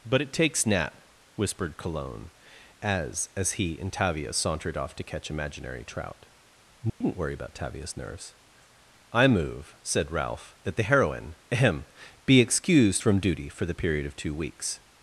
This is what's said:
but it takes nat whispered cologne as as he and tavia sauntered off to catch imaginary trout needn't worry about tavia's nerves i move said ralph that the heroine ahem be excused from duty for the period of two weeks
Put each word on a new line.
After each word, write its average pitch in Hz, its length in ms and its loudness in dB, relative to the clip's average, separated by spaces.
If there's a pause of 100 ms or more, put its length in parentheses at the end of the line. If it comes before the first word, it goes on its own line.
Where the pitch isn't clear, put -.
but 127 180 2
it 147 120 -6
takes - 320 2
nat 95 280 2 (420)
whispered 92 420 -2
cologne 69 540 -6 (500)
as 90 560 -2
as 98 160 -2
he 85 240 -2
and 95 160 -6
tavia 78 400 -2
sauntered 80 420 -2
off 69 200 -6
to - 80 -10
catch - 260 -8
imaginary 69 540 -8
trout - 420 -10 (580)
needn't 165 340 -4
worry 71 180 -4
about - 180 -12
tavia's 65 420 -10
nerves - 380 -12 (800)
i 120 140 6
move 73 560 0
said 82 280 -2
ralph 67 520 -4
that - 120 -6
the 104 140 -2
heroine 76 460 2 (160)
ahem 107 340 2 (400)
be 131 140 10
excused 120 640 4
from 98 180 4
duty 78 300 0
for - 160 -6
the 85 100 -4
period 76 320 -2
of 71 80 -8
two 78 180 -6
weeks - 460 -8 (240)